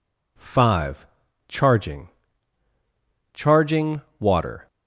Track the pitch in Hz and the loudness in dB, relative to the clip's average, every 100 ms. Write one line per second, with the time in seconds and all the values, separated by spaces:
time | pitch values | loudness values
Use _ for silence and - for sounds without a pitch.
0 | _ _ _ _ - - 120 92 71 67 | _ _ _ _ -4 2 2 2 -4 -10
1 | _ _ _ _ _ - 139 117 80 71 | _ _ _ _ _ 0 2 2 -2 -14
2 | 90 _ _ _ _ _ _ _ _ _ | -18 _ _ _ _ _ _ _ _ _
3 | _ _ _ - 147 156 151 156 156 151 | _ _ _ -6 2 2 2 -2 -2 -6
4 | _ _ 104 90 67 57 _ _ | _ _ 0 0 -2 -14 _ _